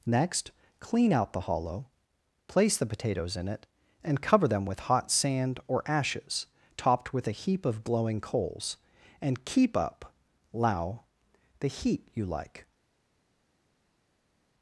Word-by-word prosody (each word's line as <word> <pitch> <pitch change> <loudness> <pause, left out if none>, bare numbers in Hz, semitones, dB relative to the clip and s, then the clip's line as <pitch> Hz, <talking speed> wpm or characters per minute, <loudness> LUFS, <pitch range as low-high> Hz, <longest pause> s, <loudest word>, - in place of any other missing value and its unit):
Next, 120 +9 +2 0.3
clean 230 -3 +4
out 115 - +1
the 95 - -3
hollow, 85 +7 -4 0.6
place 200 +2 +5
the 210 - 0
potatoes 100 -5 -3
in 90 +1 -5
it, 105 +2 -7 0.4
and 140 -2 0
cover 215 +7 +6
them 100 -3 0
with 95 -1 -5
hot 125 0 +2
sand 130 -2 +3
or 125 -2 0
ashes, 150 -4 -1 0.3
topped 125 +1 +2
with 125 -2 -2
a 110 - 0
heap 190 - -2
of 110 -4 -1
glowing 115 -2 0
coals, - - -3 0.4
and 130 -3 -2
keep 260 -1 +4
up - - -3 0.4
lao 115 -1 0 0.6
the 140 - 0
heat 140 - -2
you 110 -3 -3
like. 80 -5 -8
120 Hz, 135 wpm, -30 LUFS, 105-140 Hz, 0.6 s, cover